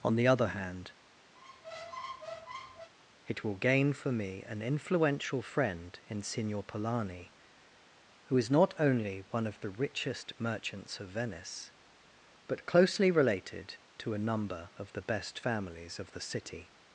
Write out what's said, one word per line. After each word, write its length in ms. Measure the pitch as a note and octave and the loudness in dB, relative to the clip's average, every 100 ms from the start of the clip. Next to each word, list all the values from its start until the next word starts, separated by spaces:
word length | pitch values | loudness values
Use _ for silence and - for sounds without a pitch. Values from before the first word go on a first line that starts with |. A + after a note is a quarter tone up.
"On 120 | A#2+ | 4
the 120 | A2+ B2 | 4 6
other 220 | B2+ A2 | 6 4
hand, 440 | G2 F#2 F#2 F#2 - - - - - - C6+ D#5+ E5 E5+ C6+ C6+ C6 D#5+ D#5+ E5 C6 C6+ - - - - - | 0 -6 -8 -12 -16 -20 -20 -20 -20 -20 -18 -14 -12 -10 -10 -10 -10 -12 -14 -12 -14 -14 -16 -18 -20 -20 -20
it 180 | - A2+ | -8 -4
will 140 | A2+ G2 | -4 2
gain 360 | B2 C3+ C#3+ | 4 6 4
for 180 | C#3 C#3+ | 2 -2
me 320 | A#2+ F#2+ F#2+ | -2 -2 -8
an 180 | - A2 | -8 -6
influential 800 | A2+ D3 - F3+ D#3 C#3 - C3 | -2 -4 0 4 4 2 -2 -4
friend 580 | - - B2 E2+ F2 - - | -2 0 0 0 -10 -16 -8
in 140 | G#2 | -6
Signor 420 | G2+ - G#2+ G#2 | -4 -4 -2 -2
Polani, 720 | - G#2+ A2 A#2+ G2+ F2+ F2+ - - - - - - - - - | -4 -4 -2 0 -2 -8 -14 -20 -20 -20 -20 -20 -20 -20 -20 -20
who 120 | - C3 | 0 2
is 140 | A2+ | 6
not 240 | C#3+ F#3+ - | 6 6 6
only 460 | D3 B2+ G#2 G2 - | 4 4 0 -6 -4
one 160 | A#2 A2 | -2 -2
of 140 | - | -4
the 100 | G#2 | -8
richest 640 | F#2+ C#3 - C#3 - - - | -4 -4 -2 -6 -6 -10 -6
merchants 640 | A2+ G#2+ - G2+ G2 - | -4 -4 -6 -10 -12 -12
of 80 | G2 | -8
Venice, 640 | G#2 A#2+ E2+ F#2 - - - - - - - - - - | -4 -4 -6 -12 -14 -16 -20 -20 -20 -20 -20 -20 -20 -6
but 180 | C3 - | -6 6
closely 440 | F3 F#3 - F#3+ | 8 8 6 6
related 680 | E3 B2+ F#2+ - F2+ F2+ - - - | 8 6 4 -2 -12 -12 -16 -18 -8
to 140 | A#2+ | -4
a 100 | G#2 | -2
number 480 | G#2+ A2+ G2+ F2 F2 - | 0 0 -2 -6 -10 -12
of 140 | G2+ | -10
the 100 | - | -8
best 380 | F#2+ G#2+ - - | -4 -4 -4 -6
families 640 | B2+ G#2+ F#2 E2 E2+ - | -2 -2 -4 -10 -12 -10
of 140 | F#2+ | -10
the 80 | - | -10
city." 520 | - B2 - E2+ E2 - - | -6 -8 -8 -14 -16 -20 -20